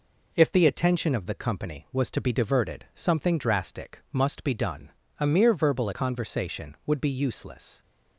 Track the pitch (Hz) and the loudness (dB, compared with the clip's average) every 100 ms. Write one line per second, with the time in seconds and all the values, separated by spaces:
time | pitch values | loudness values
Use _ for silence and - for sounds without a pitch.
0 | _ _ _ - 160 185 165 - 175 180 | _ _ _ 4 4 6 4 4 2 2
1 | 160 123 90 104 120 98 90 76 _ 131 | 2 -2 -2 -4 -2 -2 -6 -10 _ -2
2 | 127 - 123 120 107 135 87 73 - - | 0 0 0 0 2 0 0 -6 -12 -4
3 | - 160 180 165 120 101 - - - - | 0 0 0 0 2 0 -2 -10 -12 -16
4 | _ 131 139 - 151 117 104 71 73 _ | _ 0 0 0 -4 -2 -2 -4 -14 _
5 | _ _ 147 165 233 180 151 131 107 95 | _ _ 0 4 4 4 0 2 -2 -2
6 | 131 123 110 - 87 - 73 - - 147 | -2 -2 -4 -2 -4 -6 -10 -10 -4 -2
7 | 143 131 139 - - 65 - - _ _ | 0 0 -2 -4 -10 -14 -14 -16 _ _
8 | _ | _